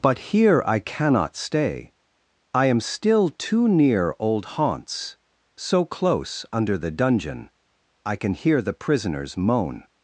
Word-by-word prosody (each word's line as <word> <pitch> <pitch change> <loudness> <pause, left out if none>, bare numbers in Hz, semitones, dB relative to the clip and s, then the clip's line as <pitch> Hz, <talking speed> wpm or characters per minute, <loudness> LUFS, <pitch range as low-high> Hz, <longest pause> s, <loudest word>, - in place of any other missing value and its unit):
But 135 - 0
here 210 -5 +6
I 110 - +1
cannot 135 +4 0
stay; 150 - -3 0.6
I 130 +1 +4
am 125 -3 +3
still 210 - +2
too 230 +2 +1
near 140 - +4
old 110 -2 -3
haunts: - - -3 0.4
so 180 -1 +1
close 180 +1 -2
under 105 -3 0
the 85 - -5
dungeon, 105 - -1 0.6
I - - -2
can 100 -3 -3
hear 155 +1 +2
the - - -3
prisoners 85 - -3
moan. 115 +7 -1
125 Hz, 140 wpm, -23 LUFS, 105-165 Hz, 0.6 s, here